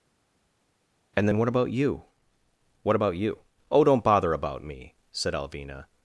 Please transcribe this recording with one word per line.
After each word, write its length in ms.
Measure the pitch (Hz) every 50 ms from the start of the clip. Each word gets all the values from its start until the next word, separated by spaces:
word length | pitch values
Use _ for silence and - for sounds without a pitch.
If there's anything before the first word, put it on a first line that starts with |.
| _ _ _ _ _ _ _ _ _ _ _ _ _ _ _ _ _ _ _ _ _ _ _
And 120 | 98 98
then 100 | 104 104
what 100 | 107 117
about 240 | 123 117 127 123 -
you? 300 | 107 127 143 131 82 - - _ _ _ _ _ _ _ _ _ _ _ _ _ _ _ _
What 120 | 104 107
about 220 | 107 107 101 87
you?" 220 | 90 104 107 - - _ _ _ _ _ _
"Oh, 140 | - 143 156
don't 220 | 143 139 123 -
bother 260 | 113 104 98 90 82
about 320 | 80 73 76 73 67 64 65
me," 320 | 76 71 64 64 - _ _ _ _
said 220 | - - - 92 80
Alvina. 540 | 76 71 71 - 73 69 69 69 67 67 _ _ _